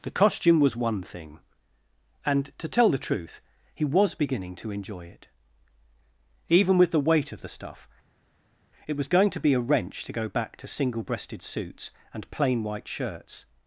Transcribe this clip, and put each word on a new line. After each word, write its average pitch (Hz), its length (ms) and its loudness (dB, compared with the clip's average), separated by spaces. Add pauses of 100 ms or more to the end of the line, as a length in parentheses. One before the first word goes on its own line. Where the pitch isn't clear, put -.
The 170 80 -6
costume 170 480 4
was 143 160 4
one 113 280 -2
thing, 80 360 -14 (840)
and, 139 320 0
to 165 100 -8
tell 233 220 4
the 139 80 2
truth, 95 420 -6 (360)
he 156 100 -2
was 175 300 2
beginning 98 400 -4
to 110 160 -8
enjoy 98 340 -8
it. - 220 -20 (1200)
Even 180 300 6
with 175 100 6
the 165 100 2
weight 151 320 2
of - 100 -12
the 90 80 -10
stuff, - 380 -12 (1000)
it 147 100 -2
was 139 100 -2
going 190 240 4
to 151 100 -8
be 147 120 4
a 127 80 4
wrench 117 440 0
to - 80 -10
go 113 160 -2
back - 280 -4
to - 100 -14
single 117 360 -2
breasted 110 400 -6
suits - 480 -8 (220)
and 110 180 -8
plain 127 320 0
white 104 240 -6
shirts. - 580 -10 (220)